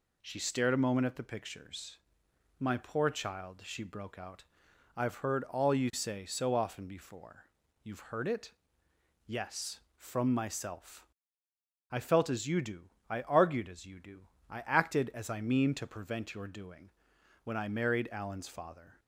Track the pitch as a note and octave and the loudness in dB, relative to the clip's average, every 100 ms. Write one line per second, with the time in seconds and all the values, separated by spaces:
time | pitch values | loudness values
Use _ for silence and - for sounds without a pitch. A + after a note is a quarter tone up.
0 | _ _ - G#2 - - B2 C3 C3 B2+ | _ _ -12 -6 -2 4 4 6 4 4
1 | B2+ - A#2+ A2 - - - - - - | 2 -2 -10 -10 -10 -14 -12 -12 -14 -18
2 | _ _ _ _ _ _ C3 B2 - D3+ | _ _ _ _ _ _ 0 0 0 2
3 | D3+ - G#2 F#2+ F#2 F#2 G2 - G2+ G#2 | 2 2 -4 -6 -10 -14 -12 -8 -8 -8
4 | G2 - F2+ F#2+ - _ _ _ _ - | -10 -10 -14 -14 -20 _ _ _ _ -2
5 | A#2+ - C3+ C3+ B2+ B2 C#3 C#3 B2+ - | -2 0 0 0 -2 2 4 4 2 0
6 | - G2+ F#2 - B2+ B2 G#2+ - F#2 F#2+ | -4 -6 -6 -2 2 2 2 -4 -10 -12
7 | - F#2+ C2 - _ _ _ _ A2 G2 | -14 -18 -18 -20 _ _ _ _ -12 -12
8 | - A2+ C#3+ A#3 - _ _ _ _ _ | -8 -4 -2 -2 -6 _ _ _ _ _
9 | _ _ - A#2 G2 - - - _ _ | _ _ -6 -4 -4 -6 -8 -10 _ _
10 | - B2+ B2 A#2+ A2+ - G2+ E2+ - - | -2 2 4 4 0 -4 -6 -8 -14 -20
11 | _ _ _ _ _ _ _ _ _ B2 | _ _ _ _ _ _ _ _ _ -6
12 | - E3 D#3 A#2+ A#2+ F3 A#2 F2+ F2 _ | 4 4 6 -2 0 0 0 -8 -14 _
13 | _ A2+ - D3 F3+ C3+ G2 F2 F#2+ F#2 | _ -6 6 8 8 4 -4 -10 -14 -16
14 | G2 G2 F#2+ _ _ A2+ - D3 E3 D3+ | -16 -18 -20 _ _ -8 4 4 6 2
15 | B2 A#2 G#2+ G#2+ A2 C3 C3+ C3+ A2+ G#2+ | 2 -4 -6 -2 4 4 4 2 -4 -8
16 | G2 A2+ G#2+ G#2 G2 G2 F#2 E2 G2 _ | -6 -6 -6 -8 -10 -10 -12 -14 -20 _
17 | _ _ _ _ - A2+ G#2 G#2+ A#2+ A#2+ | _ _ _ _ -4 -2 0 2 4 2
18 | A#2 G#2+ G2+ F#2+ - - E2+ F2 F2 - | 0 -6 -6 -8 -10 -12 -12 -14 -20 -20